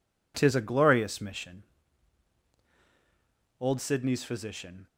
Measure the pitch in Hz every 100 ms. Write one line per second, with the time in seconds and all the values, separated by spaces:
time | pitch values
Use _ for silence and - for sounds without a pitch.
0 | _ _ _ - 147 127 107 123 151 123
1 | 104 - 101 87 90 90 - _ _ _
2 | _ _ _ _ _ _ _ _ _ _
3 | _ _ _ _ _ _ 127 131 - 139
4 | 131 123 - 120 107 95 92 92 95